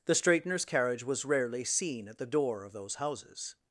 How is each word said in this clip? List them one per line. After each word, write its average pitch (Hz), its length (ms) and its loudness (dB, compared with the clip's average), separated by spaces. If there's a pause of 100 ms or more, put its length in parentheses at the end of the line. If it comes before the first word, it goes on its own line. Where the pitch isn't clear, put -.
The 170 80 4
straightener's 175 520 4
carriage 123 380 0
was 131 220 -4
rarely 127 380 0
seen 120 440 -2
at 110 100 -16
the 131 80 -6
door 120 380 0
of 101 120 -14
those 101 240 -10
houses. - 600 -8 (140)